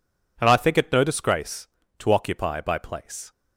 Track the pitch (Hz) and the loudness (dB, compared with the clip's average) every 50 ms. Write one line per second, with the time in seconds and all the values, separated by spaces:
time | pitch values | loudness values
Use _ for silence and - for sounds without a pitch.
0 | _ _ _ _ _ _ _ - 117 117 120 120 - 160 156 165 - - - 127 | _ _ _ _ _ _ _ 0 4 4 4 4 4 2 2 0 0 2 0 0
1 | 139 160 - - - - 98 80 71 - - - - _ _ _ _ _ _ _ | 2 0 -2 -4 -2 -2 -2 -2 -4 -10 -14 -16 -16 _ _ _ _ _ _ _
2 | - 107 104 98 - - 90 - 95 82 78 78 - - 85 82 - - - 76 | 0 2 2 2 2 -4 -6 -4 -4 -4 -4 -4 -4 -4 -4 -4 -6 -10 -12 -14
3 | _ - - - - - _ _ _ _ _ | _ -16 -16 -16 -16 -18 _ _ _ _ _